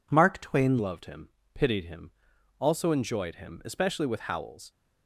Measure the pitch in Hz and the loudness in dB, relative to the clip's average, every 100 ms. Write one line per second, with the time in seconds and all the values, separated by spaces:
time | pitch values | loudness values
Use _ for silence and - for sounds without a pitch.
0 | _ 147 180 - - 143 131 127 98 87 | _ 6 6 4 0 2 4 2 0 -6
1 | - 76 80 _ _ - 143 101 85 82 | -12 -16 -18 _ _ -2 0 0 -4 -12
2 | - _ _ _ _ _ 139 165 170 147 | -14 _ _ _ _ _ 0 2 2 0
3 | 117 110 87 - 90 85 - - 190 - | 0 -2 -4 -8 -14 -12 -12 -2 -2 0
4 | 143 107 - 85 - - - _ _ _ | -2 -2 -4 -4 -6 -14 -20 _ _ _